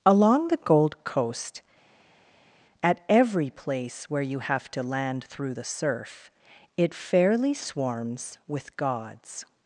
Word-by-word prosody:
Along 210 +11 +7
the 335 -1 +2
Gold 155 - +4
Coast, 115 0 -3 1.2
at 175 +1 +4
every 210 - +5
place 125 -2 -7
where 145 -1 -1
you 135 0 -4
have 130 +1 -2
to 130 - -4
land 130 0 -3
through 135 +1 -7
the 120 -1 -8
surf, - - -5 0.5
it 170 -1 +2
fairly 225 +10 +3
swarms 120 - -5
with 145 -2 -8
gods. 115 -5 -6
140 Hz, 125 wpm, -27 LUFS, 125-185 Hz, 1.2 s, Along